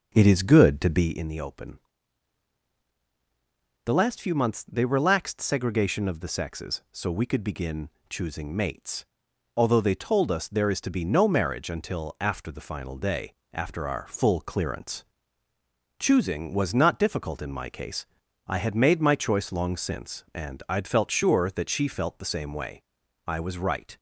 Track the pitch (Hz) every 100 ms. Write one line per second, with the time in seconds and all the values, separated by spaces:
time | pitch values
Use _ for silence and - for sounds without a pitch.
0 | _ 113 101 92 95 156 90 71 92 80
1 | 85 - 80 78 71 - - - _ _
2 | _ _ _ _ _ _ _ _ _ _
3 | _ _ _ _ _ _ _ _ - 139
4 | 226 - 196 156 147 - - 113 120 135
5 | 160 196 - - - 139 123 110 101 -
6 | 98 80 85 - 76 - 50 - _ -
7 | 90 85 123 120 101 87 82 78 76 _
8 | _ - 87 78 73 92 92 - - -
9 | - _ _ _ _ - 117 117 101 92
10 | - 214 165 82 - 104 104 95 95 90
11 | 85 143 214 151 76 62 - 82 - 90
12 | 78 - 104 - - 76 - 73 65 67
13 | 98 80 52 _ _ - 82 - 71 64
14 | - - 120 85 - 104 78 55 - -
15 | _ _ _ _ _ _ _ _ _ _
16 | - 269 135 76 80 95 92 117 160 -
17 | 214 - - 76 71 67 64 - 64 -
18 | - _ _ _ - 95 107 107 135 170
19 | 147 143 - 101 - 90 90 90 - 82
20 | - - _ - 76 67 - 95 101 117
21 | 104 - 196 107 90 - 85 - 143 -
22 | 85 _ - 82 73 73 60 - _ _
23 | _ _ - 82 85 90 92 65 - -